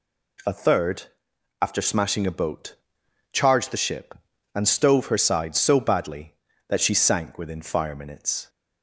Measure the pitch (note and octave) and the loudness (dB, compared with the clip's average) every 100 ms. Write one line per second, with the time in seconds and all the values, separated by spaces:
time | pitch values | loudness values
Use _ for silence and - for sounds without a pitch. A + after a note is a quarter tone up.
0 | _ _ _ - - F#2+ - A#2+ F2 G2 | _ _ _ -8 -6 0 2 2 2 -4
1 | - _ _ _ _ _ G2 - - G#2+ | -10 _ _ _ _ _ -2 -2 -2 0
2 | G2+ - F#2+ E2+ E2 - - - _ _ | 0 0 -2 -2 -4 -4 -16 -20 _ _
3 | _ _ _ - C3+ C3 - - - D2 | _ _ _ 2 4 4 2 -4 -4 -6
4 | - - _ _ _ G#2 G#2 - C#3+ C#3 | -10 -20 _ _ _ -2 0 4 6 4
5 | - G#2+ - F2 E2 - - C#3+ A#2 F#2 | 2 0 0 0 -2 -2 2 2 2 0
6 | D#2+ D2 D#2+ _ _ _ _ G2 - G#2 | -2 -12 -14 _ _ _ _ -2 0 2
7 | - F#2 D#2+ - D#2+ D#2+ - E2+ D#2 C#2+ | 2 0 -2 -10 -10 -10 -4 -2 -2 -8
8 | C#2+ C#2+ - - - _ _ _ | -12 -8 -8 -8 -12 _ _ _